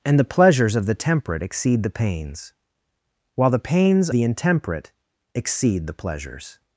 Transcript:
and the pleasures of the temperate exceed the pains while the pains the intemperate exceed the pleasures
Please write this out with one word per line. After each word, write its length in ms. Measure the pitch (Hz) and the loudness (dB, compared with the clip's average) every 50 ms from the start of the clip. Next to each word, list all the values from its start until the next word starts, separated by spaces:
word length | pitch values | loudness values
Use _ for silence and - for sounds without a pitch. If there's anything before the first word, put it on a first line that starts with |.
| _ | _
and 140 | 143 143 | 2 2
the 80 | 143 131 | 2 2
pleasures 500 | - - - 180 190 156 127 120 107 104 | 2 4 6 6 6 6 4 2 2 0
of 120 | 117 98 | 0 -2
the 80 | 104 110 | -2 -4
temperate 480 | - - 160 165 151 - - 85 80 87 | -2 0 0 0 0 -2 -4 -6 -6 -6
exceed 400 | 95 - - - 131 123 117 101 | -8 -8 -4 0 0 0 0 -2
the 80 | 110 | -4
pains 600 | - - 117 104 87 80 78 73 71 - - - _ _ _ _ _ _ _ _ _ _ _ _ _ _ _ _ _ | -4 -4 -4 -4 -4 -4 -8 -10 -12 -14 -18 -20 _ _ _ _ _ _ _ _ _ _ _ _ _ _ _ _ _
while 160 | - 127 131 | 0 2 2
the 80 | 123 120 | 2 0
pains 500 | - - 156 180 190 190 190 190 185 170 | -2 0 0 2 4 4 4 2 2 2
the 100 | 127 120 | 0 0
intemperate 720 | 117 117 117 - - 175 175 156 - - 85 78 - - _ _ _ _ _ _ _ _ _ | 0 0 -2 -2 0 0 0 0 -2 -4 -6 -6 -8 -14 _ _ _ _ _ _ _ _ _
exceed 540 | 120 - - - - 135 120 98 90 80 | -8 -6 -6 -6 0 0 0 0 0 -4
the 60 | 78 78 | -6 -10
pleasures 640 | - - 92 78 73 71 67 64 67 - - - _ _ _ _ | -8 -8 -8 -8 -8 -10 -14 -16 -16 -18 -20 -20 _ _ _ _